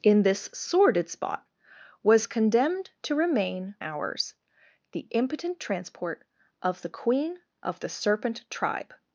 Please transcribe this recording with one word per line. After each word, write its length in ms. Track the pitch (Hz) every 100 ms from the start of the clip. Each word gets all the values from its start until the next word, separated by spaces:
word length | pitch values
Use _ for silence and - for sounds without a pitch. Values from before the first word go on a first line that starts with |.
In 200 | 208 208
this 260 | 190 196 -
sordid 560 | - - 359 392 180 160
spot 360 | - - 78 _ _ _ - - _
was 220 | 202 220
condemned 680 | - 233 220 226 294 370 370 _
to 120 | -
remain 600 | 294 349 262 185 185 190 208
hours 560 | 160 151 - - - _ _ _ _ _ _
the 140 | 160 -
impotent 480 | 226 262 294 349 349
transport 680 | - 190 180 - 175 - _ _ _ _
of 180 | 185 175
the 80 | 170
Queen 480 | - 233 262 320 359 _ _
of 160 | - -
the 100 | -
Serpent 540 | - 208 208 233 226 _
Tribe. 440 | - 160 - - - _